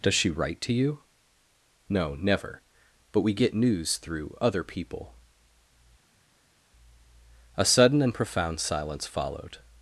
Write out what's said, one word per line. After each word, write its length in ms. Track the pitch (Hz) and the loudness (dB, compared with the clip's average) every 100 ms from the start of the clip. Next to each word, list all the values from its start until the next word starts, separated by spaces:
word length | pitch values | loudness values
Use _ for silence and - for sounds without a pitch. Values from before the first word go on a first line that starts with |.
"Does 140 | 107 | 2
she 160 | - 98 | 2 0
write 300 | 76 71 - | -2 -4 -6
to 120 | - | -4
you?" 280 | 120 139 147 _ _ _ _ _ _ _ _ _ | 0 0 -4 _ _ _ _ _ _ _ _ _
"No, 280 | 101 78 | -2 0
never; 480 | 71 95 98 - - _ _ _ _ _ | -2 0 0 -2 -16 _ _ _ _ _
but 100 | 107 | 0
we 120 | 101 | 0
get 200 | 98 120 | 2 0
news 440 | 107 123 92 78 - | 2 0 0 -2 -6
through 380 | - 80 73 - | -6 -8 -8 -2
other 220 | 117 98 | -2 -2
people." 520 | - 95 85 - - - _ _ _ _ _ _ _ _ _ _ _ _ _ _ _ _ - - _ - - - - - | -6 -10 -10 -12 -14 -20 _ _ _ _ _ _ _ _ _ _ _ _ _ _ _ _ -20 -20 _ -20 -20 -20 -10 0
A 100 | 104 | 4
sudden 360 | - 127 147 | 8 8 6
and 120 | 131 | 2
profound 460 | - 113 98 82 80 | 0 -4 -2 -2 -4
silence 480 | - 78 76 76 - | -4 -4 -4 -8 -6
followed. 500 | - 69 69 - - - - | -4 -4 -6 -12 -18 -20 -20